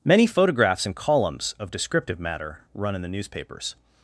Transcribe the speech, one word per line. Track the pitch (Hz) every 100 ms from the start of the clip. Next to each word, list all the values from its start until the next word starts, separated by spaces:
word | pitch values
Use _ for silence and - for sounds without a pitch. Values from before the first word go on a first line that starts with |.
Many | - 202
photographs | 233 - 185 123 104 92 101
and | -
columns | - 147 92 67 - -
of | 101
descriptive | 95 - 165 - 85
matter | 85 80 78 76 _
run | - 104
in | 95
the | 87
newspapers. | 98 101 92 71 - - - _ _